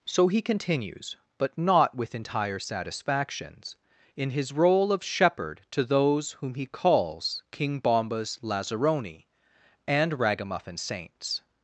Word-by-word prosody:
So 180 -1 +4
he 220 +4 +2
continues, 180 - -3 0.2
but 135 - -2
not 170 +2 +5
with 120 -1 -5
entire 105 -3 -3
satisfactions, 140 +8 -5 0.4
in 135 -1 -3
his 140 0 -3
role 185 +7 +5
of 195 -1 -2
shepherd 170 - +2
to 140 - +1
those 145 +3 +3
whom 130 -3 -6
he 135 0 -5
calls 130 - +1
"King 145 -2 -3
Bomba's 115 -2 0
lazzaroni," 110 - -2 0.6
and 150 +1 +2
"ragamuffin 100 -5 -2
saints." - - -5
140 Hz, 125 wpm, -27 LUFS, 110-155 Hz, 0.6 s, not